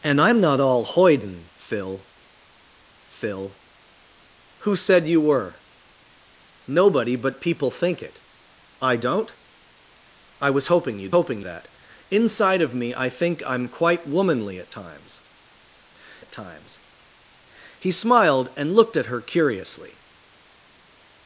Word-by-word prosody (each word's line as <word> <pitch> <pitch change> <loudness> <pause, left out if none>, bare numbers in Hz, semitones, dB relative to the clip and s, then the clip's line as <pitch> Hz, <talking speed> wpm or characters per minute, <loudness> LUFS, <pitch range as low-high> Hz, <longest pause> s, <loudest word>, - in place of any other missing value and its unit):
"And 145 -1 +1
I'm 220 +8 +5
not 145 -6 +2
all 130 -4 +1
hoyden, 105 - +1
Phil 95 -2 -10 1.0
Phil." 95 -1 -10 1.0
"Who 205 -2 -2
said 180 -3 +5
you 165 -1 +3
were?" 150 -4 -1 1.1
"Nobody 140 -6 +2
but 135 +2 -6
people 170 -1 -3
think 175 0 -4
it." - - -16 0.6
"I 130 -2 +1
don't." 120 +1 -4 1.1
"I 140 - +1
was 140 0 +3
hoping 175 -11 0
you'd 95 - -4
hoping 175 -11 0
that. 90 -4 -14 0.4
Inside 205 -3 +5
of 150 -6 -1
me 120 -1 -6
I 130 0 -3
think 170 +7 -4
I'm 125 -1 -5
quite 170 +4 -1
womanly 140 - -2
at - - -17
times - - -16 1.0
at - - -25
times" - - -15 1.0
He 185 - -3
smiled 185 - +4
and 150 +6 -4
looked 225 0 +4
at - - -1
her 120 0 -7
curiously. 145 - -3
140 Hz, 120 wpm, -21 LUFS, 120-175 Hz, 1.1 s, I'm